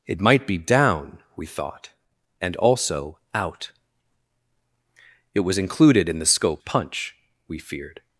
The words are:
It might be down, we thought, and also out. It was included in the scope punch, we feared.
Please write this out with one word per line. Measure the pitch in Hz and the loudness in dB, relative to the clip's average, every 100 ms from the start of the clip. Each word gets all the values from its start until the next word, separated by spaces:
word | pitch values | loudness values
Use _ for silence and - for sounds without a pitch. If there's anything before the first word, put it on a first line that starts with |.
| - | -8
It | 82 | 0
might | 104 139 - | 4 4 2
be | 90 | -6
down, | 82 127 139 82 69 82 _ | 2 4 4 0 -6 -20 _
we | - | -16
thought, | 80 - 71 - - _ _ _ _ _ | -12 -10 -10 -12 -20 _ _ _ _ _
and | 92 87 | -8 0
also | 113 127 - 76 73 - _ | 2 2 -2 -6 -8 -16 _
out. | 107 90 - - _ _ _ _ _ _ _ _ _ _ _ _ _ _ _ _ | -6 -6 -10 -16 _ _ _ _ _ _ _ _ _ _ _ _ _ _ _ _
It | 104 | -2
was | 92 95 | 0 -2
included | 95 - 156 117 85 | -2 4 6 6 2
in | 80 | -2
the | |
scope | 78 - 87 76 | 0 0 0 -4
punch, | - 131 78 - - _ _ _ _ | -4 -4 -4 -10 -12 _ _ _ _
we | 101 | -12
feared. | - 78 76 - _ | -10 -14 -14 -20 _